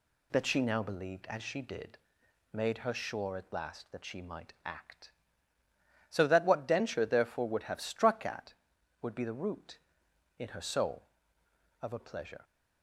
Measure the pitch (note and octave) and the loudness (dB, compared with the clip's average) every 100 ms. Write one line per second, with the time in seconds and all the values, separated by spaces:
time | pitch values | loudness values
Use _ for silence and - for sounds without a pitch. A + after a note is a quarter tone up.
0 | _ _ _ C3+ - C#3+ B2 A2 G#2 F#2+ | _ _ _ 0 2 0 2 0 -2 -6
1 | F#2+ F#2 - A2 - C#3 B2 F2 - - | -8 -10 -10 -8 -6 -8 -8 -10 -10 -16
2 | _ _ _ _ _ G#2+ A2+ A2 B2 A#2 | _ _ _ _ _ 0 0 0 -4 -4
3 | - A2 G2 F#2+ - F2+ D#2 - - F2+ | -4 -2 -2 -4 -6 -6 -6 -10 -14 -12
4 | - F#2+ F2 E2 - - - D#2+ - - | -10 -10 -8 -10 -12 -12 -10 -10 -14 -20
5 | - _ _ _ _ _ _ _ _ _ | -20 _ _ _ _ _ _ _ _ _
6 | _ - D3 E3 F3 D#3+ C3+ E3 A3+ - | _ 4 8 8 8 4 6 4 4 2
7 | A2 A#2+ A#2 - A#2+ A2 - G2+ - - | 4 4 4 0 -2 -2 -2 -6 -6 6
8 | A3+ A3 - - - - _ _ _ _ | 6 6 -4 -6 -12 -20 _ _ _ _
9 | A#2+ A2 A2+ A#2 G3+ - - - _ _ | -6 -2 -4 -2 -4 -4 -12 -20 _ _
10 | _ _ _ _ A#2+ - - C#3 F#2 - | _ _ _ _ -8 -6 -2 0 0 -2
11 | _ _ _ _ _ _ _ _ A#2 A2+ | _ _ _ _ _ _ _ _ -8 -8
12 | - F#2+ - - - _ _ _ | -8 -10 -10 -14 -20 _ _ _